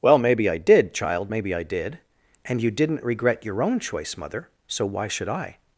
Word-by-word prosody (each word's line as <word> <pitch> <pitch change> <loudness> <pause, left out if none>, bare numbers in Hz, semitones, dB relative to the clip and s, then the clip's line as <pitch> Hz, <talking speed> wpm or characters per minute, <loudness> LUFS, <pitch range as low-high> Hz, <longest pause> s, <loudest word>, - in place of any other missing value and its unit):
"Well, 150 - +8
maybe 120 -4 +3
I 80 - -1
did, 80 - +6
child, 85 +5 -3
maybe 110 -4 -3
I 85 -1 -3
did." 80 - -6 0.5
"And 125 -2 -3
you 115 - +2
didn't 155 +5 0
regret 120 -1 0
your 105 +2 -4
own 240 +3 +1
choice, - - -6
mother; - - -9 0.2
so - - -2
why 100 +1 -4
should - - -4
I?" - - -6
110 Hz, 210 wpm, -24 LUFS, 100-125 Hz, 0.5 s, Well